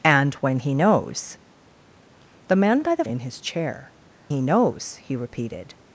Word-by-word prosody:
"And 140 -3 +6
when 130 -1 0
he 140 +2 -2
knows?" 185 +10 +2 1.1
The 185 - +4
man 210 +8 +5
by 335 +2 +1
the 335 -1 -1
in 125 - -5
his 125 0 -10
chair. 165 -5 -6 0.3
"He 145 -2 -2
knows?" 215 - +1
he 135 -2 -5
repeated. 120 -1 -9
145 Hz, 150 wpm, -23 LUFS, 130-205 Hz, 1.1 s, And